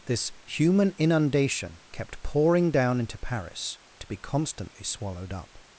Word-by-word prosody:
This 120 -6 -1
human 190 +5 +3
inundation 140 - +2
kept - - -12
pouring 170 +3 +3
down 125 -3 +3
into 115 - -5
Paris 105 -9 -7 0.2
to - - -14
be - - -7
constantly 145 +1 -5
swallowed 95 -1 -6
up. 95 - -13
140 Hz, 135 wpm, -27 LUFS, 105-160 Hz, 0.2 s, human